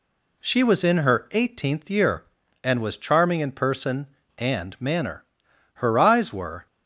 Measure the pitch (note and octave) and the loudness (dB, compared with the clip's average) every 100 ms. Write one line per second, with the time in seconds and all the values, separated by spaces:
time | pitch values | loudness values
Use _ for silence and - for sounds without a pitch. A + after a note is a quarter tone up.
0 | _ _ _ _ - A#3+ B3 F#3 F3 F3 | _ _ _ _ -4 0 2 2 2 2
1 | C3+ A#2 - G#3+ A#3+ - C#3 D3+ - G3+ | 2 2 0 -2 -2 -2 -4 -4 -4 0
2 | F3 E2 _ _ _ _ B2+ B2 A2 - | 0 -2 _ _ _ _ -2 -2 -2 -6
3 | - D#3 F3 E3+ C#3+ C3 C3+ C3 C#3 C3 | 2 2 4 0 -4 -2 -2 -2 -4 -4
4 | C#3+ _ _ - B2 A#2 F#2 - B2 E3+ | -8 _ _ -6 -4 -4 -6 -8 -4 -4
5 | A#2 D2+ _ _ _ _ _ - A#2+ A2+ | -4 -8 _ _ _ _ _ -4 0 4
6 | F3+ A#3 G#3 G2+ E2+ F2 - _ | 4 4 0 -8 -8 -10 -16 _